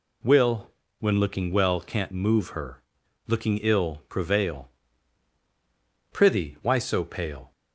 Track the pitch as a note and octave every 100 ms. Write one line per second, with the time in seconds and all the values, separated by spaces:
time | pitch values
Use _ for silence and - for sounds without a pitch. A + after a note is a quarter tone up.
0 | _ _ A2+ C#3 B2 A2+ - _ _ _
1 | G#2+ G2+ G2+ F#2+ F2+ G2 F#2 F2+ - A2
2 | F#2+ F#2 G2+ A2+ F#2 E2 C2+ B1+ _ _
3 | _ _ - A2 A2+ G#2 G#2+ G#2 E2+ D2+
4 | _ - E2+ G#2 F#2 C#2+ B1 _ _ _
5 | _ _ _ _ _ _ _ _ _ _
6 | _ - G3 A2 D2 - A2+ B2+ - G2+
7 | E2+ - E2 C#2 C#2 _ _